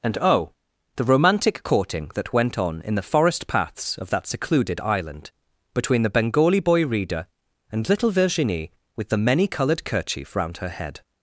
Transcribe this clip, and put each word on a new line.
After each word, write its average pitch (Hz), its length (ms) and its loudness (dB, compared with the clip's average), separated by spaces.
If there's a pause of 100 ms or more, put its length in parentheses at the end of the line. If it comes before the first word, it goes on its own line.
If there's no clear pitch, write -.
And 117 160 -2
oh! 120 320 2 (460)
the 127 80 -2
romantic 175 580 4
courting 90 520 -2
that - 180 -6
went 120 260 0
on 82 260 -2
in 107 100 -2
the 101 120 -2
forest 160 400 2
paths - 520 -4
of 95 120 -10
that 98 160 -2
secluded 101 540 -2
island, 80 500 -4 (440)
between 120 280 2
the 110 80 2
Bengali 151 500 2
boy 170 260 2
reader 95 400 -2 (440)
and 110 180 -2
little 208 220 2
Virginie 147 600 0 (240)
with 107 120 -6
the 110 80 0
many 131 300 2
coloured 143 380 -2
kerchief - 500 -6
round 85 220 -4
her 90 140 -6
head! 78 300 -10 (220)